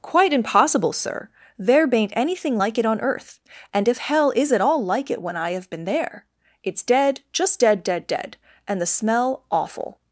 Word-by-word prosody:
"Quite 360 +1 +3
impossible, 245 +2 +3
sir; - - -5 0.3
there 250 +10 +5
baint 225 -7 +1
anything 300 0 -1
like 215 +3 -1
it 235 - +2
on 220 -1 +1
earth, 265 +2 -4 0.3
and 200 +3 +1
if 240 - +2
hell 295 -1 +2
is 265 +2 +1
at - - +4
all 295 -2 +3
like 210 +9 -2
it - - -3
when 175 0 -7
I 165 +1 -3
have 185 +1 -7
been 165 -1 -10
there. 310 - -4 0.4
It's - - -5
dead; 275 +2 +2
just 380 +2 0
dead 210 -6 +4
dead 175 -2 -3
dead! - - -5 0.3
And 200 -2 -3
the 175 - -2
smell 235 +7 0
awful." - - -4
240 Hz, 195 wpm, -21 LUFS, 200-285 Hz, 0.4 s, there